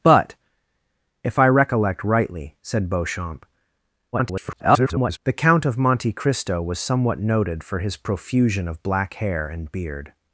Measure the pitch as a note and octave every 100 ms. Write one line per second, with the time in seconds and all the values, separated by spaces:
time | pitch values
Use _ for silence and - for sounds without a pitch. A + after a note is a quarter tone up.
0 | E3 C3+ - - _ _ _ _ _ _
1 | _ _ B2 - C3 C3+ C3+ A#2 G#2 F#2
2 | G2+ A2+ A2 E2+ D2 _ - A2+ F2+ F2+
3 | E2 - E2+ D2 _ _ _ _ _ _
4 | _ B2 B2+ F#2 - - - - C3 F2
5 | D#2 D#2+ - - D#3+ E3 D3 A#2 C3 B2
6 | A#2 - C#3+ B2+ - F2 E2+ F2+ - B2+
7 | B2 D#2 G#2+ A2 F2+ E2 - F#2 G2+ -
8 | - F#2+ - B2+ B2 G2 E2+ D#2+ G2 F#2+
9 | F#2+ - G#2+ E2 D2+ E2 D#2 F#2+ E2 C#2+
10 | C#2+ _ _